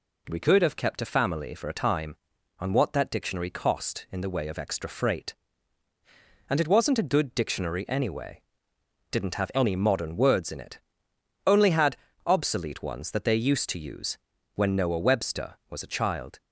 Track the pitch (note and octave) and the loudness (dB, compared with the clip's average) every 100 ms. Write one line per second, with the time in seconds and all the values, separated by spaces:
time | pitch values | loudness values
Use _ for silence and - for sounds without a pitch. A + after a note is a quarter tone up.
0 | _ _ - E2+ - G3 E3 - A#2 - | _ _ -8 -2 4 4 4 0 -4 -2
1 | A2+ C#3 A2 E2 C2+ D#2+ D2+ - A#2 F2 | -2 0 0 -2 -6 -6 -8 -2 0 0
2 | D#2 D2 _ _ _ _ F#2+ G#2 C#3+ C#3+ | -4 -12 _ _ _ _ 0 2 2 0
3 | B2+ A2 - F2+ F2+ - C#3 E2 - - | -2 -2 -4 -6 -6 -2 -2 -2 -6 -10
4 | - F#2 F#2+ F2 D2+ D#2 C#2+ - F2+ - | -8 -6 -4 -4 -4 -6 -8 -8 -8 -4
5 | A#2+ E2 - - _ _ _ _ _ _ | -2 -2 -6 -16 _ _ _ _ _ _
6 | _ _ _ _ _ C#3+ D#3 G#3 A#3 A#3+ | _ _ _ _ _ -2 4 4 4 0
7 | D#3 D3 C#3 - A2+ - E2+ F2+ - C3+ | 2 2 2 -2 -2 -2 -2 -2 -2 -2
8 | A#2+ C#2 G1+ - _ _ _ _ _ _ | -2 -4 -10 -14 _ _ _ _ _ _
9 | _ A#2 F#2+ F#2+ G2 C3+ A#2+ F#2 G#2 F#2+ | _ -2 -2 -2 0 2 2 4 2 2
10 | D#2+ E2+ C3+ G#2 E2 D2 A1+ - _ _ | 0 2 4 4 -2 -10 -12 -18 _ _
11 | _ _ _ _ - G3+ G#3 E3 D3 - | _ _ _ _ 4 6 6 4 2 0
12 | _ _ - F3+ - G2+ D#2+ C#2+ C#2+ B1 | _ _ 0 0 2 -4 -4 -6 -6 -6
13 | - - - A2+ B2 C#3 - F2 D2+ G1+ | -4 -2 2 2 2 0 -2 -6 -8 -8
14 | - - _ _ _ - G2+ F#2+ F2+ E2+ | -8 -10 _ _ _ 0 2 2 2 2
15 | G2+ C3 - - - - _ D2+ - - | 2 0 -2 -8 -8 -12 _ -12 -8 -2
16 | A2 E2 C2 - _ | -2 -2 -8 -16 _